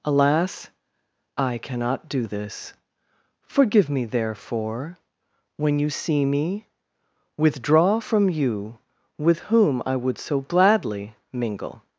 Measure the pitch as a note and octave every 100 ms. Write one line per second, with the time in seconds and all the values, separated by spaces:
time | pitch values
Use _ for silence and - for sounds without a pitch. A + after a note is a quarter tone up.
0 | D#3 C#3+ C#3 D#3 F3+ - - _ _ _
1 | _ _ _ - C3 A#2+ - B2 A#2+ B2+
2 | D3+ C#3 A2+ G#2 G#2 - - _ _ _
3 | _ _ _ _ _ - A#3+ A3 C#3+ C#3
4 | A#2 A#2+ A2 G#2+ - A#2 A2 A2+ D#3 F3+
5 | _ _ _ _ _ - D3 D3 D3 -
6 | - D3 C#3 C#3+ D#3+ G#3 _ _ _ _
7 | _ _ _ - D3+ C3+ A#2 D#3 F3+ A3
8 | - G#3+ G3+ D#3 C3+ G#2 G#2 A#2 _ _
9 | _ - D3+ E3 - A3+ F#3 B2+ - C3
10 | B2+ A#2+ - C#3 C3+ F3 F#3+ G#3+ C3+ G#2
11 | G#2 _ _ B2 A#2 G2+ D#2+ A#2 _